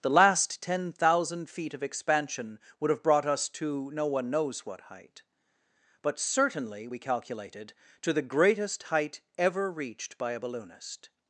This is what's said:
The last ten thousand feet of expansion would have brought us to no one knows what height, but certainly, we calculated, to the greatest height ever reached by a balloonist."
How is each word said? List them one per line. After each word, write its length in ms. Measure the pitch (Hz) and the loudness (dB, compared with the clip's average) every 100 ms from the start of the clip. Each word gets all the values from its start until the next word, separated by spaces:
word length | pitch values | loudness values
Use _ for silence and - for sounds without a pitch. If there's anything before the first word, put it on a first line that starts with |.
The 80 | 139 | 6
last 540 | 151 196 180 - - | 8 8 6 -2 -4
ten 280 | - 185 180 | -4 -4 -4
thousand 560 | - 160 170 156 175 156 | 2 4 4 2 -6 -8
feet 280 | - 156 | -8 -8
of 80 | 135 | -6
expansion 720 | 139 - - 151 143 - 113 107 - - | -6 -4 2 2 2 -8 -10 -12 -20 -4
would 100 | 151 | 0
have 140 | 147 | 2
brought 240 | 160 147 143 | 4 4 4
us 200 | 139 - | -2 -4
to 420 | - 156 143 135 | -4 -4 -4 -6
no 160 | 151 151 | -4 0
one 240 | 135 123 | 0 0
knows 340 | 151 151 117 | 0 -2 -4
what 240 | - 92 - | -12 -14 -16
height, 360 | 95 - - _ _ _ _ _ _ _ _ | -20 -20 -20 _ _ _ _ _ _ _ _
but 180 | 151 147 | -4 -2
certainly, 680 | - - 269 156 113 104 | -2 0 0 0 -8 -10
we 160 | 117 123 | -10 -10
calculated, 760 | 135 120 - 113 101 101 107 - _ _ | -2 -4 -4 -10 -10 -14 -16 -18 _ _
to 120 | - | 0
the 80 | 156 | 0
greatest 640 | 131 135 190 214 202 - | 0 4 6 4 -4 -8
height 380 | - 160 151 - _ - | -2 0 0 -8 _ 0
ever 360 | 180 185 196 | 0 0 -4
reached 480 | 160 131 107 - - | -4 -8 -8 -14 -6
by 140 | 120 | -4
a 60 | 117 | -4
balloonist." 680 | 123 123 95 101 - - - _ | -6 -8 -10 -16 -14 -14 -18 _